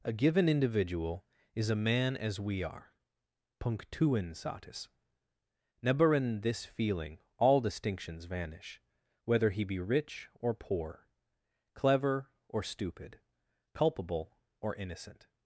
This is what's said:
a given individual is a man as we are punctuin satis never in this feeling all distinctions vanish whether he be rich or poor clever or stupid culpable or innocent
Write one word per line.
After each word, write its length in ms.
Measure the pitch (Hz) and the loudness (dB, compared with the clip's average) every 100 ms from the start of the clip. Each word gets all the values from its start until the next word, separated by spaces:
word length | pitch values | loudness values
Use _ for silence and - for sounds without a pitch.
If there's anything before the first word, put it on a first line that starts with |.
a 80 | 120 | -4
given 380 | 110 143 170 170 | 2 4 6 4
individual 720 | 147 131 110 87 87 82 85 _ _ _ | 4 4 2 0 0 -2 -4 _ _ _
is 160 | 113 107 | -2 0
a 60 | |
man 420 | 107 110 120 131 131 | 2 2 2 2 -2
as 220 | 110 98 | -4 -4
we 240 | 104 95 | -4 -2
are 320 | 85 85 - _ _ _ _ _ _ _ | -4 -6 -18 _ _ _ _ _ _ _
punctuin 760 | 123 110 - - 160 117 87 | -4 -4 -6 0 2 2 -2
satis 560 | 85 - - - - - _ _ _ _ _ _ _ _ _ | -6 -10 -10 -14 -16 -16 _ _ _ _ _ _ _ _ _
never 340 | 123 135 160 | 0 4 6
in 260 | 147 127 107 | 6 2 0
this 240 | 113 110 | -2 -2
feeling 540 | - - 110 92 78 80 _ _ | -8 -2 0 0 -4 -10 _ _
all 240 | 123 139 | 6 6
distinctions 640 | 113 - 110 92 - 82 | 2 -2 -4 -4 -8 -10
vanish 560 | 87 90 85 85 - - _ _ _ _ | -6 -6 -6 -10 -16 -20 _ _ _ _
whether 260 | - 117 107 | 0 2 2
he 120 | 98 | 0
be 140 | 98 95 | -4 -4
rich 500 | 90 139 151 - - | 0 0 -2 -14 -16
or 220 | _ 120 | _ -4
poor 520 | 110 - 92 80 - _ _ _ _ _ _ _ | -4 -2 -4 -4 -12 _ _ _ _ _ _ _
clever 560 | - 135 135 139 135 135 _ _ | -2 2 2 2 -2 -6 _ _
or 140 | 110 | -6
stupid 560 | - - 92 - - - _ _ _ _ _ | -6 -6 -6 -6 -18 -18 _ _ _ _ _
culpable 640 | - 156 - 87 85 80 _ _ _ | 0 0 0 -4 -4 -6 _ _ _
or 160 | 110 | -6
innocent 520 | - 92 85 - - - _ | -6 -8 -10 -14 -18 -20 _